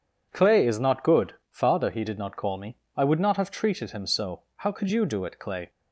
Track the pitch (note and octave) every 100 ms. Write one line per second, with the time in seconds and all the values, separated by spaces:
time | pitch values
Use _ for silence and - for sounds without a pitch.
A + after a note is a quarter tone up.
0 | _ _ _ - G3 A3 B2 A2 C3+ B2+
1 | - D#3 G2 - _ - B2+ E3+ A2 A2+
2 | G#2+ G#2 G2 - G2+ F#2+ G#2 - _ -
3 | C#3 D#3 G3+ G3 F#3+ - A3 F#3 G#2 G#2
4 | F#2+ - G2 F2 _ _ G#3 G3+ G3 A3
5 | F#3+ G#2 F2+ - - F#2 F2 _ _